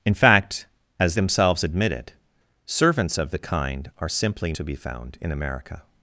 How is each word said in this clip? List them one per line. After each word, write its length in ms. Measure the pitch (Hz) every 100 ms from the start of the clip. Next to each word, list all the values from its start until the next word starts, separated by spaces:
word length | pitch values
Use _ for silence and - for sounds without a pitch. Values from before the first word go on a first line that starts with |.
In 80 | -
fact, 540 | 101 127 101 - - - _ _ _
as 160 | 90
themselves 500 | 92 95 - 92 87
admitted, 500 | 80 85 107 64 - _ _ _ _ _ -
servants 520 | - 165 156 87 -
of 120 | 78
the 80 | 80
kind 520 | - 82 67 67 67 _
are 100 | 82
simply 440 | - 110 101 85
to 100 | 78
be 120 | 76 69
found 400 | - 60 62 -
in 100 | 85
America. 540 | 71 71 67 - 80 _ _